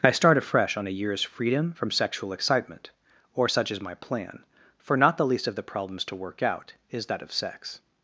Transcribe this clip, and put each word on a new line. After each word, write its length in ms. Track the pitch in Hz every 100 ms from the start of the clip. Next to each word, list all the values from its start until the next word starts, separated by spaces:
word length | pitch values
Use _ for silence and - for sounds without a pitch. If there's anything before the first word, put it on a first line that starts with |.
I 60 | 135
start 260 | - 170
afresh 420 | 143 - 131 98 107
on 100 | 98
a 40 |
year's 300 | 95 104 98
freedom 520 | - - 120 131 170
from 180 | 165 110
sexual 420 | - 110 - 101
excitement, 560 | 92 - 131 - 82 - _ _ _ _
or 120 | - 120
such 240 | - 107
is 120 | 101
my 140 | 95 90
plan, 480 | - 120 90 95 _ _ _ _
for 180 | - 135
not 220 | 143 165
the 80 | 139
least 200 | 123 -
of 100 | 104
the 60 |
problems 440 | - 104 98 92 -
to 100 | 95
work 260 | 92 -
out 300 | 120 90 - - _
is 180 | 123 -
that 140 | 101
of 120 | -
sex. 480 | - 98 - - - _ _